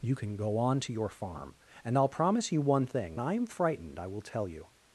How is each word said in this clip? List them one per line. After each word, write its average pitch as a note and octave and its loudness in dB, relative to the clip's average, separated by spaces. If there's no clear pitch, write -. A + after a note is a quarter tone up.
You B2+ 2
can G#2 -4
go G#2+ 0
on B2+ 4
to C3 -6
your A2 -2
farm, D2 -10
and A#2+ 0
I'll C3+ 6
promise G3 2
you D#3 2
one C#3 4
thing G2 -4
I C#3+ 0
am A#3+ 0
frightened C#3 -2
I F2+ -6
will G2+ -8
tell G#2+ -4
you." D#2 -12